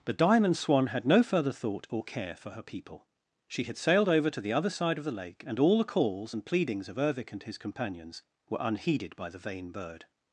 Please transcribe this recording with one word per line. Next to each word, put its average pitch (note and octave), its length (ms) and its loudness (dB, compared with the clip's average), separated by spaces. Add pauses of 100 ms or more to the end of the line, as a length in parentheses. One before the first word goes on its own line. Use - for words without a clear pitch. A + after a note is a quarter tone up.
But A2+ 140 -6
Diamond G3 400 6
Swan C3+ 300 4
had A#2 180 -4
no F3 160 8
further D#3+ 300 2
thought - 380 -6
or A2+ 140 -4
care F2+ 320 -8
for - 160 -14
her G#2+ 120 -14
people. - 420 -14 (420)
She - 160 -4
had A2+ 140 -6
sailed F#3+ 320 4
over D#3 200 4
to C3 120 -6
the G#2 120 -2
other E3 160 0
side E3+ 280 -2
of D3+ 60 -10
the D3+ 80 -4
lake F#2 340 -10
and A2+ 140 -4
all F3 180 6
the A3+ 60 2
calls A2 500 0
and A2 140 -6
pleadings B2 420 -2
of G2+ 100 -10
Ervic C3+ 360 -4
and G2+ 100 -10
his G#2+ 140 -12
companions F#2 680 -8 (260)
were A2 120 -4
unheeded A2 540 -2
by F2+ 140 -8
the F2+ 100 -14
vain F2+ 320 -10
bird. E2 340 -12 (280)